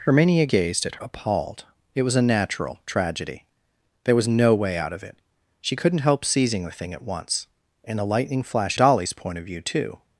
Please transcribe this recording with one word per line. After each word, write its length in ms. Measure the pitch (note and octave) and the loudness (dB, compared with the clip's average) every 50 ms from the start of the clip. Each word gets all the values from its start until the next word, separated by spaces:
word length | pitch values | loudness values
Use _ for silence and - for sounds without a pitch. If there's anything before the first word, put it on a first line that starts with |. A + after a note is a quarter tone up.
| - | 2
Herminia 420 | D3+ C3+ C#3+ E3 F3+ F3 E3 D#3 | 4 4 4 4 4 4 2 2
gazed 420 | C3 - G2 F2 E2+ F2 - - | 2 2 2 2 0 -2 -4 -6
at 100 | - - - | -6 -8 -10
appalled. 640 | - - - - - A2 G#2 F2 C#2+ - - - - _ _ _ _ _ _ | -12 -12 -12 -8 -4 -2 -2 -2 -2 -6 -12 -18 -20 _ _ _ _ _ _
It 80 | C3+ | -2
was 120 | B2+ B2+ G#2+ | -2 2 2
a 80 | B2+ | 2
natural 580 | B2 A#2+ A#2 G#2+ F#2+ - - - - C2 B1+ _ _ | 4 4 2 2 0 -2 -4 -6 -6 -8 -8 _ _
tragedy. 580 | - - G2+ F#2 E2+ D#2+ - - - C2 - _ _ _ _ _ _ _ _ _ _ _ _ _ | -4 -2 -2 -2 -2 -4 -6 -8 -8 -10 -14 _ _ _ _ _ _ _ _ _ _ _ _ _
There 100 | - A#2+ | 4 4
was 120 | A#2+ G#2+ | 4 4
no 280 | A#2 A2+ A2+ A#2+ A#2 A2+ | 2 4 6 6 6 6
way 220 | G#2 G#2 F#2+ F2+ | 4 2 -2 -2
out 160 | E2+ D#2 D2+ | -2 -4 -4
of 100 | F2 F2 | -6 -10
it. 160 | F2+ - - _ _ _ _ _ _ _ _ _ | -12 -16 -18 _ _ _ _ _ _ _ _ _
She 140 | - - C3+ | -6 -6 -4
couldn't 240 | - - E3+ F3+ D#3+ | 0 0 0 0 2
help 260 | C3 D3+ C#3+ C3+ - | 2 2 2 2 0
seizing 400 | - - C#3 C3 A#2 A2+ F#2+ F2 | -2 0 2 2 2 0 -4 -6
the 60 | E2 | -8
thing 220 | - - E2+ F2 | -8 -10 -10 -10
at 100 | F2 C2 | -10 -10
once, 440 | - - F#2 E2 - - - - - _ _ _ _ _ _ _ _ | -8 -8 -8 -8 -6 -6 -8 -8 -8 _ _ _ _ _ _ _ _
in 140 | A#2+ A2+ G#2+ | -6 -4 -4
a 60 | G2+ | -2
lightning 380 | G2+ G#2+ A#2 C3+ D3 C3+ C3 | 0 0 0 0 0 -4 -4
flash 360 | B2 - - A#2 G2+ F#2+ - | -4 -2 -2 -2 -2 0 2
Dolly's 400 | - B2+ C#3 C3+ G2+ F2+ - - | 4 6 6 6 4 0 -4 -8
point 240 | - - F2+ F2 | -8 -10 -8 -8
of 80 | E2+ E2+ | -8 -8
view, 160 | F#2+ F2 E2+ | -8 -10 -8
too. 380 | - - - - - G1+ - - _ _ _ | -8 -4 -4 -2 -4 -4 -8 -14 _ _ _